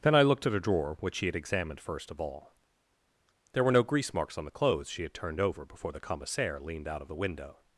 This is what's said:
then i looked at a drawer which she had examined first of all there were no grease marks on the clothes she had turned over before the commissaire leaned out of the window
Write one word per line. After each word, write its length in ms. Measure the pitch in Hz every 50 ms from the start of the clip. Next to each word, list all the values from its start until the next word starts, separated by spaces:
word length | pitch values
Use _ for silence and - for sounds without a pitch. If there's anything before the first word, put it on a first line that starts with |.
then 140 | - 151 151
i 80 | 147 143
looked 240 | 139 135 - -
at 80 | 139 107
a 40 | 98
drawer 380 | 87 110 98 82 73 73 80 -
which 160 | - 92 -
she 120 | - 101
had 80 | 90 82
examined 440 | 85 73 - - 92 87 78 73 -
first 300 | - - 82 - - -
of 100 | 82 78
all 360 | 80 73 67 73 - - _ _ _ _ _ _ _ _ _ _ _ _ _ _ _ _ _ _ _ _ -
there 100 | 131 127
were 80 | 131
no 120 | 127 123 117
grease 300 | 120 143 147 135 - -
marks 240 | 92 78 - -
on 80 | - 78
the 60 | 71
clothes 380 | _ - 147 135 90 73 71 -
she 140 | - - 85
had 100 | 76 _
turned 260 | - - 85 80 82
over 240 | 98 98 82 - -
before 280 | - - - - 85
the 80 | 76 78
commissaire 600 | - - 87 73 - - - - 127 90 71 69
leaned 280 | 69 80 82 78 73
out 160 | 78 76 76 73
of 60 |
the 80 | 73 78
window 440 | 78 98 95 82 71 69 69 - _ _ _ _